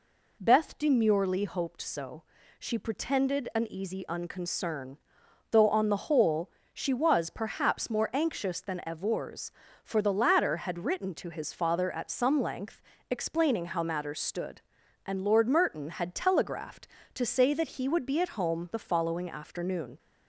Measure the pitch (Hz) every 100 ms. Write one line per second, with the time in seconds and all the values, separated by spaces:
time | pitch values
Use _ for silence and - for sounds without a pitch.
0 | _ _ _ _ 190 269 - - 302 254
1 | 220 202 190 185 202 185 170 - - -
2 | 131 147 _ _ - _ - 226 - 214
3 | - 269 269 277 240 226 226 185 190 190
4 | 175 170 175 185 175 - 175 151 131 139
5 | _ _ _ _ _ 220 214 214 214 202
6 | - 285 185 156 180 _ _ - - 254
7 | 320 262 214 - 220 - 262 - - 214
8 | 220 277 320 - 190 175 - 185 - 165
9 | 196 202 131 - - _ - - - 220
10 | 202 190 262 370 175 160 185 175 180 -
11 | 190 - 175 160 151 - 165 170 185 160
12 | - - 247 294 170 120 208 - _ _
13 | _ 247 - 320 320 208 170 170 165 156
14 | 147 151 - 180 139 - _ _ _ _
15 | - 196 196 220 226 302 359 156 147 -
16 | 180 - 370 370 160 92 69 - - -
17 | - - 240 - 262 294 320 - 262 339
18 | 247 285 359 - 170 165 175 233 - 170
19 | 165 170 180 147 151 - 175 185 120 139
20 | _ _